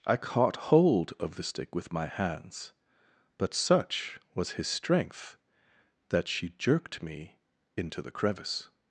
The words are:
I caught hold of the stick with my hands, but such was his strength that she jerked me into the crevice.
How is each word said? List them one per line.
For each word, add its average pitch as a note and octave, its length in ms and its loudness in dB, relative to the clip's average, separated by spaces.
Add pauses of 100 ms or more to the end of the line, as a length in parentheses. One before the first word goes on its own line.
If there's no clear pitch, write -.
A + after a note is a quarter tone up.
I A#2 120 4
caught - 380 2
hold D#3 640 6
of E2+ 160 -4
the - 80 -8
stick - 320 -8
with E2+ 180 -4
my D#2+ 140 -2
hands, - 680 -6 (640)
but - 160 -2
such - 680 0 (140)
was - 180 -2
his - 160 -6
strength - 720 -2 (720)
that F2 180 2
she - 300 -6
jerked - 460 0
me D#2 340 -12 (400)
into E2 240 -6
the - 80 -10
crevice. - 600 -4 (220)